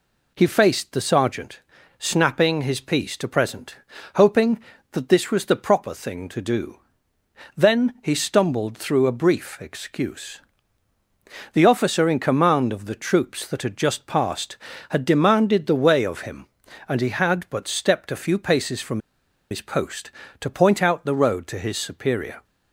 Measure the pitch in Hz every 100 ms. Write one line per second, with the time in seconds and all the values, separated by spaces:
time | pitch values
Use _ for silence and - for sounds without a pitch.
0 | _ _ _ - 175 - 208 - - 135
1 | - 151 127 - - - _ _ _ _
2 | - 165 156 - 165 160 135 127 - 151
3 | - - 131 143 120 - - - _ -
4 | - - 208 208 226 226 - - _ 160
5 | 131 180 - 202 - 170 - 208 - 87
6 | - 90 92 - 98 117 80 - _ _
7 | _ _ _ - - - 190 233 247 -
8 | - 147 - 208 185 120 107 113 - 139
9 | 131 120 170 147 - - - - - -
10 | 107 - - - _ _ _ _ _ _
11 | _ _ _ - - 156 185 240 196 -
12 | 165 147 147 135 175 147 123 104 101 107
13 | - 180 - - - 139 123 98 151 -
14 | - 160 110 87 - - - - - 156
15 | 131 147 180 220 214 202 151 139 151 151
16 | 101 85 - 78 - _ _ - - 131
17 | 123 104 180 180 - 113 - - - 180
18 | - 127 - 196 - 151 - 123 - 110
19 | - _ _ _ _ 101 - 135 - -
20 | - - - _ 139 - 185 202 180 165
21 | 143 139 135 90 85 104 110 101 - -
22 | 135 117 76 - _ _ _